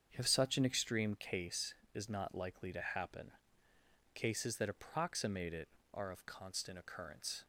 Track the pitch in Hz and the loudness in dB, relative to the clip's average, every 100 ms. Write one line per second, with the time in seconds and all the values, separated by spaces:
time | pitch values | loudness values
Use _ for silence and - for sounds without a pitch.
0 | _ - 120 - 131 - 131 - - 113 | _ 0 6 6 6 6 6 4 2 4
1 | 107 101 - 95 87 - - - - - | 2 0 -2 -2 0 -2 -4 -6 -8 -6
2 | 104 101 95 92 92 - 95 90 - - | -2 -2 -2 -2 -4 -4 -6 -4 -2 -2
3 | 87 - 78 - _ _ _ - - - | -4 -6 -12 -16 _ _ _ -20 -20 -20
4 | _ - 117 110 120 - 104 - - 156 | _ 0 0 2 -2 0 0 0 -4 -2
5 | 175 - 110 95 85 82 - - _ - | 0 0 0 0 -2 -4 -8 -14 _ -6
6 | 98 90 - - 95 - - 92 - - | -4 -6 -12 -12 -6 -6 -6 -8 -10 -8
7 | 82 82 - - | -8 -6 -6 -6